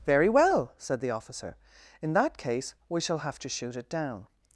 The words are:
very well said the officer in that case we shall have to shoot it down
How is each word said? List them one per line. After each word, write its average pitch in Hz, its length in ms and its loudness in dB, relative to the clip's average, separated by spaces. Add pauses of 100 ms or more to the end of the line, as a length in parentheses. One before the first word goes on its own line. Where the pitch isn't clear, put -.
very 151 240 6
well 269 480 4
said 131 220 -4
the 127 120 -2
officer 110 440 -8 (460)
in 156 120 -2
that 240 240 2
case 127 360 -4 (160)
we 170 120 -2
shall 160 180 -2
have 143 200 -6
to 135 100 -10
shoot 123 260 -6
it 123 140 -10
down 131 380 -6 (280)